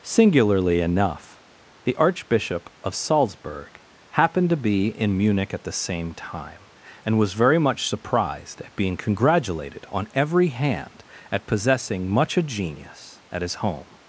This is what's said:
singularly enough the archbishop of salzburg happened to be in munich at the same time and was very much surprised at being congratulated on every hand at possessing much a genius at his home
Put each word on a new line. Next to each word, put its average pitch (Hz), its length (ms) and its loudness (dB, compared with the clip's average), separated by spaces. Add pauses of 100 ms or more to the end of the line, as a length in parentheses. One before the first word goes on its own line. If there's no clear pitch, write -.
singularly 104 800 4
enough 87 600 -2 (400)
the 127 120 -2
archbishop 117 760 -2 (120)
of - 120 -6
salzburg 90 880 -4 (280)
happened 170 400 2
to 170 60 2
be 104 320 0
in 104 300 0
munich 98 360 2
at 92 100 -10
the 87 80 -8
same 85 420 -6
time - 500 -14 (400)
and 110 140 0
was 101 160 2
very 123 240 4
much 143 300 0
surprised - 760 -4
at - 140 -16
being 92 200 -2
congratulated 104 960 0
on 98 220 -4
every 165 340 2
hand 131 560 -4 (260)
at 101 160 -4
possessing 104 640 -2
much 127 280 2
a 180 40 2
genius 90 880 -8
at 90 120 -6
his 90 140 -6
home 85 420 -6 (100)